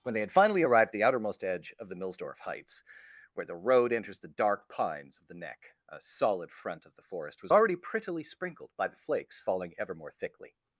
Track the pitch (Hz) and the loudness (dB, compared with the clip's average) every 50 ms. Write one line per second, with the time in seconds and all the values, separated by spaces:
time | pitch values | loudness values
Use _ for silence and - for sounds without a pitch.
0 | _ 127 110 110 107 98 - 185 202 214 208 185 160 131 120 113 110 - - 101 | _ -2 -2 -2 -2 4 6 6 6 8 6 4 4 6 8 6 6 6 4 4
1 | 104 123 135 120 107 104 95 - - 95 90 87 80 - - _ 113 92 95 90 | 4 4 4 2 -2 -4 -4 -4 -4 -4 -4 -4 -6 -14 -16 _ -12 -12 -8 -8
2 | 95 92 87 - - 71 - - - 90 71 60 - - - - _ - - - | -8 -8 -8 -8 -10 -10 -10 -10 -10 -10 -10 -10 -10 -12 -14 -14 _ -20 -20 -20
3 | - - - - - _ _ - 87 85 87 85 90 120 131 123 120 123 120 113 | -20 -20 -20 -20 -20 _ _ -10 -8 -8 -10 -4 2 4 6 6 6 4 0 -2
4 | 101 101 95 - - 82 76 - 110 104 101 - _ _ - - 117 87 78 73 | -4 -8 -14 -14 -16 -14 -2 0 2 2 2 0 _ _ -4 -4 -4 -2 -4 -8
5 | 71 69 - - _ _ 85 87 82 71 57 _ - - _ _ _ - 76 73 | -12 -16 -18 -20 _ _ -16 -14 -12 -14 -14 _ -20 -20 _ _ _ -18 -18 -14
6 | - - - - 135 113 98 90 82 80 - - - 101 85 82 - 80 _ - | -12 -12 -4 0 0 0 2 0 -4 -12 -16 -12 -10 -10 -10 -10 -14 -20 _ -20
7 | _ _ 95 85 76 73 - _ - 92 180 208 220 214 175 175 - - - 220 | _ _ -10 -10 -10 -10 -12 _ 0 4 6 6 6 4 0 -4 -6 -6 -6 -6
8 | 214 196 170 165 151 - - _ 185 180 - - - - _ - - 185 - _ | -4 -4 -8 -8 -8 -10 -10 _ -10 -10 -10 -14 -20 -16 _ -4 -4 -4 -4 _
9 | - - 147 120 - _ - - - 107 95 92 90 87 80 - 104 92 90 82 | -4 -2 -2 -2 -2 _ -10 -6 -2 -2 -2 -2 -4 -6 -8 -10 -8 -8 -8 -12
10 | 76 71 - _ - - _ _ - - _ _ _ _ _ | -12 -16 -10 _ -10 -10 _ _ -20 -20 _ _ _ _ _